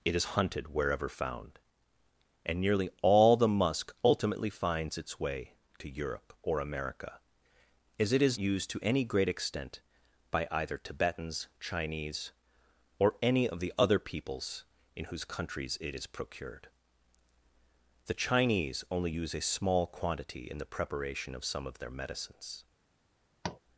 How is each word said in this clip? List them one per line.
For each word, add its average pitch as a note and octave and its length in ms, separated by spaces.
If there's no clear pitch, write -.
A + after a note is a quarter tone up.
It E2+ 120
is - 180
hunted D2 400
wherever C#2+ 340
found, B1 520
and E2+ 160
nearly F#2+ 300
all G#2+ 340
the A2+ 100
musk F#2+ 460
ultimately G#2+ 460
finds D#2+ 480
its - 220
way C2+ 340
to - 100
Europe C#2 540
or D#2+ 180
America, C#2 600
as G#2 120
it C3 100
is B2+ 180
used G2 320
to F#2+ 100
any B2+ 220
great G2 260
extent - 520
by E2 180
either D#2+ 280
Tibetans, E2 680
Chinese D#2 720
or G2+ 240
any B2 260
of F2 120
the F2+ 180
other G2 220
peoples - 640
in E2+ 100
whose E2 180
countries - 560
it D2+ 140
is - 140
procured; - 640
the - 80
Chinese G#2+ 720
only F2 220
use D#2+ 260
a D#2 60
small F#2 460
quantity D2+ 600
in D2+ 80
the C#2+ 140
preparation C#2 640
of B1+ 80
some C#2 240
of C2+ 120
their A#1+ 120
medicines. - 720